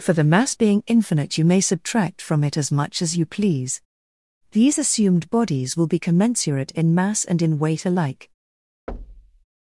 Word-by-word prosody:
(For 185 - +1
the 160 -2 +1
mass 175 - +3
being 210 -3 +2
infinite 195 -12 0
you 160 - +1
may 180 +3 +4
subtract 190 +1 -1
from 155 -3 -1
it 145 +1 -2
as 150 -2 -2
much 145 +5 -2
as 175 0 -1
you 165 - 0
please.) 150 -11 -3 0.7
These 265 +8 +3
assumed 190 - +2
bodies 150 - -1
will 165 0 0
be 175 - 0
commensurate 170 - 0
in 165 0 +1
mass 190 +4 +1
and 175 -2 -1
in 160 -2 +1
weight 155 +1 -2
alike. 180 -8 -3
170 Hz, 165 wpm, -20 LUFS, 155-205 Hz, 0.7 s, may